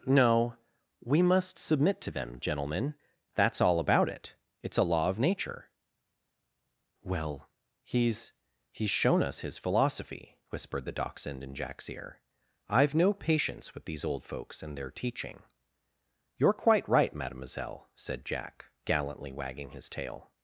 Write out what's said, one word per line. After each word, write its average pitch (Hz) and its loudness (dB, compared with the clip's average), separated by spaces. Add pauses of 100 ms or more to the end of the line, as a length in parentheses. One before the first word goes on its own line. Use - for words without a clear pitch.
No, 120 6 (480)
we 147 4
must 180 4
submit 160 2
to - -4
them, 64 -6
gentlemen, 80 0 (400)
that's 107 4
all 90 6
about 120 4
it. - -12 (280)
It's - -2
a 113 4
law 85 4
of 98 -2
Nature." - -2 (1300)
"Well, 78 -4 (360)
he's 120 0 (400)
he's 107 -2
shown 156 2
us 71 -2
his 71 -6
philosophy," - -2 (100)
whispered 71 -6
the 85 -4
dachshund 67 -6
in 67 -10
Jack's 67 -8
ear. - -12 (500)
"I've 139 2
no 175 4
patience - -2
with - -12
these 78 -6
old 71 -2
folks - -8
and 76 -8
their 67 -8
teaching." - -8 (960)
"You're 202 4
quite 220 2
right, 123 4
mademoiselle," 64 -8
said 67 -6
Jack, - -8 (200)
gallantly 71 -2
wagging 69 -8
his 69 -10
tail. 64 -8 (120)